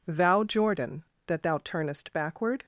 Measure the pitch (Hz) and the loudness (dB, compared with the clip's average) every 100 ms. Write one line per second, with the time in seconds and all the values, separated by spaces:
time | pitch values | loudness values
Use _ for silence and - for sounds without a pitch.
0 | - 156 180 196 214 220 214 190 127 165 | -4 2 4 4 2 2 2 0 -4 -6
1 | - _ - 165 165 151 - 170 156 147 | -14 _ -6 -2 0 -2 -2 -2 -2 -6
2 | - 160 156 - 226 262 | -6 -4 -4 -2 -4 -2